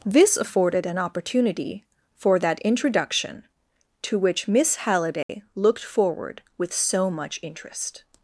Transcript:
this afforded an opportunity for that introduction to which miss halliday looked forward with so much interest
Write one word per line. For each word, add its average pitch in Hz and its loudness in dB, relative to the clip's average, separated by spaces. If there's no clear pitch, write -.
this 302 6
afforded 185 0
an 175 -4
opportunity 180 -2
for 190 4
that 170 0
introduction 214 -2
to - -2
which 185 0
miss 247 2
halliday 170 -2
looked 208 2
forward - -2
with 175 -4
so 190 0
much 147 -8
interest - -12